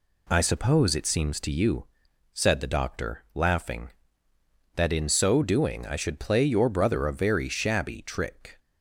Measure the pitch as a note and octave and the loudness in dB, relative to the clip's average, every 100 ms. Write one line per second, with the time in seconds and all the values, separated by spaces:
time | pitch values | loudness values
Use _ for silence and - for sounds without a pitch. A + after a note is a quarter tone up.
0 | _ _ - F2 - - A2+ D#3 G#2+ D2+ | _ _ 0 2 4 0 2 4 4 2
1 | - E2+ D2+ C#2+ - D2 G#2+ C2+ - _ | -2 0 0 -2 -4 0 0 0 -6 _
2 | _ _ _ - G2+ C#2+ C#2 D2+ B1+ - | _ _ _ 0 2 2 0 -2 -2 -4
3 | A#1 - _ C#2 E2+ F2 - A#1 A#1+ _ | -8 -8 _ -2 0 0 -2 -10 -12 _
4 | _ _ _ _ _ _ _ - E2+ D#2+ | _ _ _ _ _ _ _ -2 0 0
5 | D2+ - G2 C3+ G2+ A2 C#3 - A2 - | 0 2 4 2 2 0 0 -4 -8 -6
6 | - D2 - A2 C#3+ G#2+ B2 F2 G#2+ D2+ | -6 -8 0 2 2 2 2 2 0 0
7 | D2 C2+ G2 G2 C2 - G#2 A2 - A2+ | -2 0 0 0 -2 -4 -2 -2 -4 -10
8 | - - E2+ - - - _ _ | -10 -6 -6 -8 -20 -20 _ _